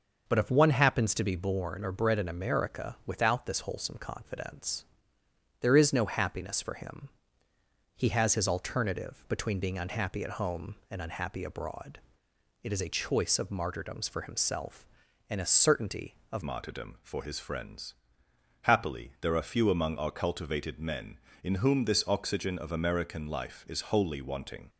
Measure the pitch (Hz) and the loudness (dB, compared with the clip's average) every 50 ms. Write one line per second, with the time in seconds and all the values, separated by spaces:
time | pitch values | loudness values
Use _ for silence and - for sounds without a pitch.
0 | _ _ _ _ _ _ 117 110 104 - 127 135 156 156 131 120 147 131 - 135 | _ _ _ _ _ _ 2 2 2 4 6 6 6 6 8 6 6 4 6 4
1 | 113 104 - - 101 101 92 87 92 98 95 98 90 85 - 101 107 98 92 - | 2 2 2 0 0 0 0 0 0 0 0 0 -2 -2 -4 -4 -4 -4 -2 2
2 | 113 110 110 104 92 87 82 87 92 117 143 135 - - - - - - 120 - | 2 2 4 2 0 -2 -4 -4 -2 0 0 0 0 -2 -6 -8 -8 -8 -8 -8
3 | - - 95 - 120 113 120 127 - - - - - - - - - - - - | -6 -8 0 4 4 4 4 2 -2 -4 -4 -4 -4 -4 -6 -4 -6 -8 -8 -8
4 | - - - - - - - - - - - 139 - - - - - _ _ _ | -8 -8 -8 -10 -10 -10 -10 -8 -8 -10 -10 -8 -6 -6 -6 -6 -8 _ _ _
5 | _ _ _ _ _ _ _ _ _ _ _ _ - 123 131 151 151 143 143 123 | _ _ _ _ _ _ _ _ _ _ _ _ 4 8 8 8 8 8 4 2
6 | 110 95 - - 101 90 - 92 87 98 - - - - - - - - - - | 2 2 2 0 0 0 -2 -6 -8 -4 -6 -4 -4 -6 -8 -8 -10 -10 -10 -12
7 | 143 139 _ _ _ _ _ _ _ _ _ _ _ _ _ _ _ _ _ - | -14 -14 _ _ _ _ _ _ _ _ _ _ _ _ _ _ _ _ _ 0
8 | 131 110 90 117 113 110 - 110 92 98 90 92 - - - 127 117 104 90 - | 0 2 4 4 4 4 4 2 2 2 0 0 -2 -4 -2 -2 0 0 -2 -4
9 | - 87 - - - - - - - 113 101 92 95 92 92 92 87 95 - 107 | -6 -8 -10 -14 -6 -4 -4 -2 0 -2 -2 0 -2 -2 -2 -2 -4 -4 -2 -4
10 | 101 92 - 104 92 - - - 104 90 87 85 90 101 101 - _ _ 104 90 | -4 -2 -4 -4 -6 -6 -4 -2 -2 -2 -2 -4 -6 -10 -12 -14 _ _ -8 -6
11 | 85 82 - - 90 87 - - 90 - - - 78 - - - - 143 143 - | -6 -6 -4 -6 -6 -6 -4 -6 -6 -6 -6 -6 -6 -6 -6 -8 -12 -14 -16 -18
12 | - - _ _ _ _ _ _ _ _ _ _ - 110 101 95 92 80 - - | -20 -20 _ _ _ _ _ _ _ _ _ _ -6 -4 -2 -2 -2 -2 -4 -4
13 | - - 143 113 - - - - 113 92 101 92 87 90 - 90 92 - - 90 | -2 0 0 2 2 2 0 0 0 -2 -2 -2 -2 -2 -4 -4 -6 -6 -6 -6
14 | - - - - - - 87 - - - - 82 73 - - - - - - - | -6 -6 -4 -6 -8 -4 -2 -2 0 0 -2 -4 -6 -8 -12 -16 -20 -20 -20 -20
15 | _ _ _ _ _ _ 110 98 85 - - - - 156 151 - 113 98 - - | _ _ _ _ _ _ -4 -4 0 4 4 6 6 6 6 4 2 -4 -4 -8
16 | - 85 - - - _ - 110 92 71 64 57 - - - - - 52 - - | -8 -10 -14 -20 -14 _ -6 -6 -4 -4 -6 -6 -6 -8 -8 -8 -10 -10 -12 -18
17 | _ - - 69 - 73 69 - - - 71 64 57 52 52 - - - - _ | _ -8 -8 -6 -6 -6 -8 -8 -6 -6 -6 -6 -6 -10 -12 -12 -14 -14 -14 _
18 | _ _ _ _ _ _ _ _ _ _ _ _ - - 117 117 - 80 65 58 | _ _ _ _ _ _ _ _ _ _ _ _ 6 6 6 6 6 -4 -6 -6
19 | 58 64 - _ - 85 82 80 80 - - 120 113 104 92 85 80 80 78 - | -10 -12 -12 _ 0 2 2 2 0 2 2 4 6 6 6 4 2 0 0 0
20 | 76 76 - - - 87 85 - 85 71 78 76 69 80 64 71 78 80 76 64 | -2 -2 -2 0 -2 -2 0 -2 -4 -2 -2 -2 -2 -4 -8 -4 -4 -4 -4 -4
21 | 53 53 53 - _ - - - - - 107 92 110 139 139 139 120 101 104 - | -6 -12 -16 -18 _ -20 -20 -8 -2 -2 0 4 4 4 4 4 4 2 2 2
22 | - 90 101 98 - - - 95 - 95 92 82 69 78 85 80 82 87 87 87 | 4 2 0 0 2 -2 -4 -2 -2 -2 -4 -4 -4 -4 -2 0 2 2 2 2
23 | 85 - - 82 78 76 76 67 62 67 - - - - 78 - - - - 107 | 0 -2 -6 -8 -6 -4 -4 -4 -6 -6 -12 -16 -12 -8 -8 -8 -2 2 4 4
24 | 98 82 76 69 67 65 69 69 65 - - 50 - - _ | 4 2 -2 -6 -4 -6 -6 -6 -6 -8 -12 -12 -14 -18 _